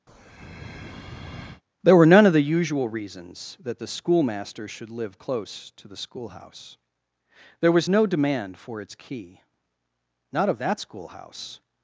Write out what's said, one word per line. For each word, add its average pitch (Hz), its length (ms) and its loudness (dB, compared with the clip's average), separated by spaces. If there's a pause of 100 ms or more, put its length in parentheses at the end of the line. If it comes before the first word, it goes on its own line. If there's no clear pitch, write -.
(1800)
There 185 120 8
were 165 100 10
none 202 220 10
of 165 60 4
the 147 100 4
usual 147 460 0
reasons 95 720 -12
that 123 200 -8
the 110 80 -10
schoolmaster 113 800 -2
should 113 240 -14
live 113 260 -8
close - 580 -8
to - 120 -20
the 101 80 -20
schoolhouse. - 840 -16 (800)
There 170 120 4
was 170 180 2
no 214 180 4
demand 143 520 -2
for 110 240 -12
its - 140 -16
key. 98 460 -14 (920)
Not 185 180 0
of 120 80 -2
that 147 220 -4
schoolhouse! - 800 -16 (240)